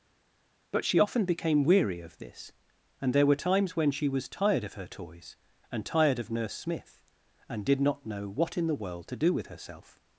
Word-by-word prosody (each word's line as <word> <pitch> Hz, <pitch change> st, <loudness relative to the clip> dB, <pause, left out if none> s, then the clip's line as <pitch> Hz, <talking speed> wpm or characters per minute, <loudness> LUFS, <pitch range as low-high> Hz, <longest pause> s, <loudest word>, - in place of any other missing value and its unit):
But -, -, 0 dB
she -, -, +3 dB
often 210 Hz, 0 st, +3 dB
became 165 Hz, -4 st, +2 dB
weary 150 Hz, -, +4 dB
of 85 Hz, -, -16 dB
this; -, -, -13 dB, 0.5 s
and 130 Hz, -1 st, 0 dB
there 145 Hz, 0 st, +6 dB
were 145 Hz, 0 st, +5 dB
times 185 Hz, +3 st, +1 dB
when 155 Hz, -3 st, +3 dB
she 140 Hz, +1 st, -1 dB
was 135 Hz, -1 st, -2 dB
tired 195 Hz, -, +1 dB
of 100 Hz, -, -8 dB
her 95 Hz, -3 st, -9 dB
toys, 85 Hz, -3 st, -13 dB, 0.4 s
and 110 Hz, -, -4 dB
tired 155 Hz, -6 st, +3 dB
of 115 Hz, -, -7 dB
Nurse 115 Hz, -3 st, -3 dB
Smith, -, -, -7 dB, 0.4 s
and 105 Hz, -3 st, -6 dB
did 140 Hz, -1 st, +3 dB
not 140 Hz, -1 st, 0 dB
know 100 Hz, -2 st, -6 dB
what 165 Hz, -, -2 dB
in 165 Hz, -1 st, +1 dB
the 155 Hz, -, +1 dB
world 90 Hz, -7 st, -8 dB
to -, -, -6 dB
do -, -, +3 dB
with -, -, -3 dB
herself. -, -, -15 dB
140 Hz, 205 wpm, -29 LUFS, 105-165 Hz, 0.5 s, there